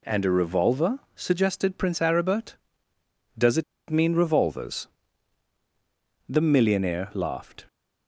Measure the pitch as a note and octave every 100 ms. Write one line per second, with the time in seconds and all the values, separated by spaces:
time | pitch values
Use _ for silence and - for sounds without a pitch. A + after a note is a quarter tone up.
0 | - G#2+ F#2+ F2+ F2 F2+ F#2 C3 F3 C4+
1 | _ - - F3 F#3+ - F#3+ - F3+ E3+
2 | E3 E3+ E3+ G#3+ - - _ _ _ _
3 | _ _ _ A2+ A#2+ C#3 - _ - D#3
4 | E3 E3+ E3+ D#3 E2+ C2 A#1+ - - _
5 | _ _ _ _ _ _ _ _ _ _
6 | _ _ - C#3 D#3+ C#3+ A2 G2+ F#2+ E2+
7 | F#2 G2 E2+ C2 - - - _ _ _